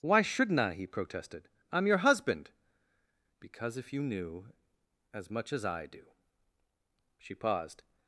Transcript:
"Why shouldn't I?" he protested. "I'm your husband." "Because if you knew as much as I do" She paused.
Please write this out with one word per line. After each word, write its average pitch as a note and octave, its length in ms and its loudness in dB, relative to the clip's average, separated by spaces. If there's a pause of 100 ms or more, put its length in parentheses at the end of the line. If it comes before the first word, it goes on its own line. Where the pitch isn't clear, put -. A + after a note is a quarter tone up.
"Why G3 200 6
shouldn't G3+ 380 2
I?" G2+ 140 2
he F#2 140 -6
protested. F2 600 -8 (240)
"I'm F#3 160 2
your G3+ 120 6
husband." F3+ 520 2 (880)
"Because A#2 380 -8
if C3 160 -10
you C#3 80 -2
knew F#2+ 500 -6 (640)
as G2+ 160 -10
much A2+ 240 -6
as B2 100 -4
I E2+ 220 -4
do" - 260 -20 (1080)
She - 160 -12
paused. F2+ 480 -2 (240)